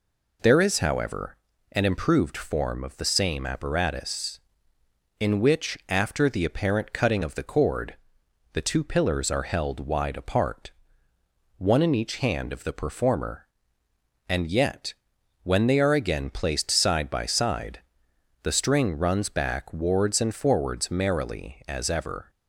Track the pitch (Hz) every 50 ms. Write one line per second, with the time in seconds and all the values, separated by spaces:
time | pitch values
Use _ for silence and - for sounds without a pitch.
0 | _ _ _ _ _ _ _ _ - 113 127 165 190 202 - - - 78 67 62
1 | 58 55 53 50 50 - - _ _ _ _ _ _ _ - 104 98 101 92 -
2 | - - 170 143 87 67 - - - - - 76 69 62 60 62 65 67 - -
3 | - - - - 98 90 76 67 65 65 65 - 69 69 73 85 90 80 - -
4 | - - - - - - - - _ _ _ _ _ _ _ _ _ _ _ _
5 | _ _ _ _ 110 104 104 101 107 135 156 160 - - - - _ - 92 95
6 | 104 - - - 147 139 - 98 82 76 - - 104 98 101 107 - - - -
7 | - 117 110 101 85 76 - - - - - 151 139 92 65 62 58 - - _
8 | _ _ _ _ _ _ _ _ _ _ - 78 - - - 160 156 - - 175
9 | 165 104 76 69 67 - - 69 67 - - 85 76 71 67 - 69 69 78 73
10 | 73 71 69 - - - - 127 95 60 - - _ - _ _ _ _ _ _
11 | _ _ _ _ _ _ _ _ _ _ _ _ 92 92 113 139 165 170 143 107
12 | 113 - - - - 120 85 69 64 62 67 - - 80 - - - 71 - -
13 | 120 131 117 78 58 57 55 - _ _ _ _ _ _ _ _ _ _ _ _
14 | _ _ _ _ _ - 92 90 85 80 90 113 139 - - - - - - _
15 | _ _ _ _ _ _ _ _ _ 90 92 98 110 120 135 139 143 143 151 151
16 | 110 90 80 71 69 65 - - - 82 76 - - - - - - 101 85 78
17 | 76 67 - 62 58 - - - 117 113 76 57 55 55 - - _ _ _ _
18 | _ _ _ _ _ _ _ _ - 87 - - - 127 139 147 135 98 80 73
19 | 87 87 92 101 101 - - 78 71 64 62 69 - - - 80 82 87 92 95
20 | 101 104 104 - 113 113 104 - - 143 123 85 69 65 62 60 - - 90 90
21 | 95 98 92 78 65 58 57 50 50 53 - - - - 71 64 - - 85 80
22 | - - 50 50 - _ _ _ _